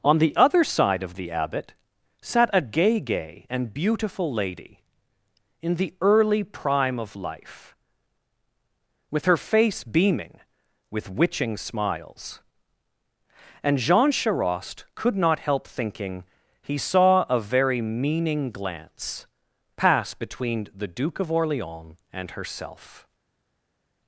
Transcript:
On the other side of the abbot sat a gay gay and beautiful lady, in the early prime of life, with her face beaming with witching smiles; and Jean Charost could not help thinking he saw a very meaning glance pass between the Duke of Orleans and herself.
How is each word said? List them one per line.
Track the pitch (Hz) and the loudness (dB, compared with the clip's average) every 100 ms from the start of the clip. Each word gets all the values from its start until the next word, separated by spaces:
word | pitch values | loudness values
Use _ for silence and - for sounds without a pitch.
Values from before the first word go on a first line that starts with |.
On | 143 156 | 4 4
the | 156 | 4
other | - 262 359 | 6 4 6
side | 311 - 117 92 | 2 2 2 2
of | 90 | -2
the | 90 87 | -6 -4
abbot | 82 80 120 - _ _ _ _ _ | -2 -2 -4 -8 _ _ _ _ _
sat | - 240 233 | -2 2 4
a | 196 | 2
gay | 127 127 196 233 | 0 0 2 0
gay | 127 95 78 82 - | -2 -4 -4 -14 -6
and | 127 120 | -4 -4
beautiful | 104 190 226 214 - 165 | -2 -2 0 -4 -4 -4
lady, | 113 95 90 - - _ _ _ _ _ _ _ _ | -2 -4 -6 -16 -20 _ _ _ _ _ _ _ _
in | 165 | -4
the | 170 185 _ | -2 -2 _
early | 196 214 214 214 | 4 4 4 0
prime | 202 - 147 139 131 123 | -2 -6 0 2 0 -2
of | 107 104 | -6 -6
life, | 87 78 - - - _ _ _ _ _ _ _ _ _ _ _ _ _ _ | -8 -8 -16 -20 -20 _ _ _ _ _ _ _ _ _ _ _ _ _ _
with | 151 | 0
her | 180 165 | 2 2
face | - 220 226 - | 2 2 2 0
beaming | 117 160 196 131 82 - _ _ _ _ _ | -2 2 2 0 -4 -16 _ _ _ _ _
with | 107 104 | -6 -6
witching | 95 170 - 120 107 | -2 0 0 -4 -4
smiles; | - 110 104 82 80 - - - _ _ _ _ _ _ _ _ _ _ - - | -8 -4 -4 -4 -10 -18 -18 -18 _ _ _ _ _ _ _ _ _ _ -20 -6
and | 147 139 | 0 0
Jean | 117 185 294 | 4 4 4
Charost | - 233 156 92 90 - - - | 2 -2 0 0 -2 -6 -16 -18
could | - 240 196 | -4 -2 2
not | 170 156 | 0 0
help | - 139 - | 0 -2 -2
thinking | - 107 - 98 92 92 _ _ _ | -6 -6 -4 -6 -6 -12 _ _ _
he | - 143 | -6 -6
saw | - 185 185 185 - | 0 4 6 6 4
a | 123 | 0
very | 104 127 135 127 | 2 0 2 0
meaning | 110 113 143 160 165 151 131 | -2 -2 -2 0 -2 -2 -4
glance | 101 98 82 80 - - - - _ _ _ _ | -6 -6 -8 -14 -12 -12 -12 -16 _ _ _ _
pass | - 185 135 104 | 0 2 2 -2
between | - 113 - 123 113 101 | -10 -10 -6 -4 -4 -6
the | 98 101 | -8 -8
Duke | 87 139 - | -4 -4 -4
of | 165 | -4
Orleans | 165 160 139 82 82 82 82 _ | -2 -2 -4 -6 -10 -16 -20 _
and | 95 92 | -10 -10
herself. | - 92 - 78 80 - - _ _ _ _ _ _ _ _ _ _ | -10 -12 -10 -12 -14 -20 -20 _ _ _ _ _ _ _ _ _ _